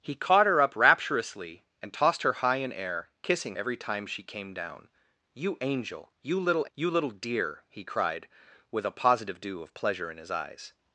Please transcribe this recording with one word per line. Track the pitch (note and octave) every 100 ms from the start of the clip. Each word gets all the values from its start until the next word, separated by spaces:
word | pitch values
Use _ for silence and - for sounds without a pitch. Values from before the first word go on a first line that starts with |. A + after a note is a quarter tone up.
He | -
caught | C3+ - F#3+ G#3
her | E3
up | C#3
rapturously | G#2+ B2 E3 - C3 - G2+ E2+ E2+ _ _
and | G#2
tossed | - D3+ E3
her | C#3+
high | B2 B2+
in | C3 C3
air, | - F#2+ E2+ - _
kissing | - F3 B2 F#2+
every | G#2 B2
time | - G#2 G#2
she | -
came | G2 G#2 G2
down. | F#2 E2+ C#2+ - _ _ _ _
"You | A#2+ F#3 -
angel! | C3 C3+ A2 E2 - _
you | C3 F#3
little! | F3+ E3+ C#3+
you | - E3+
little | E3+ D3
dear!" | G2 A#2+ A#2 E2 D2+ _
he | -
cried, | F#2 A2+ F2 E2 - _ - - _
with | A2 G2+
a |
positive | - B2 A#2+ G2+ F2
dew | G2+ F#2
of | D#2+ -
pleasure | G#2+ F#2 E2+
in | D#2+
his | E2
eyes. | E2+ D2 - - _ _